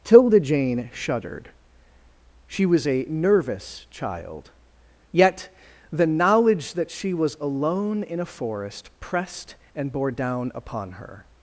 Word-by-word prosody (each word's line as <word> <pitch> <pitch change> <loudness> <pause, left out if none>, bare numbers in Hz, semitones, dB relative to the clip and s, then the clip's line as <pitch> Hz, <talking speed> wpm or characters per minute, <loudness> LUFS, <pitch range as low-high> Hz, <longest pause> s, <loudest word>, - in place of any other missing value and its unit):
'Tilda 235 -1 +9
Jane 130 - -1
shuddered. - - -6 1.0
She 195 - 0
was 170 -4 +3
a 130 -2 0
nervous 180 +4 0
child, - - -10 0.6
yet 185 +1 +4 0.4
the 170 +1 +2
knowledge 195 +2 +3
that 170 -2 -4
she 190 -2 -5
was 160 -4 -1
alone 165 +9 -2
in 170 -1 -7
a 175 - -3
forest 105 -8 -9
pressed 175 -1 -6 0.2
and 140 -2 -5
bore 135 -1 -2
down 125 -1 -4
upon 100 -5 -9
her. - - -17
160 Hz, 125 wpm, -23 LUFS, 135-185 Hz, 1.0 s, Tilda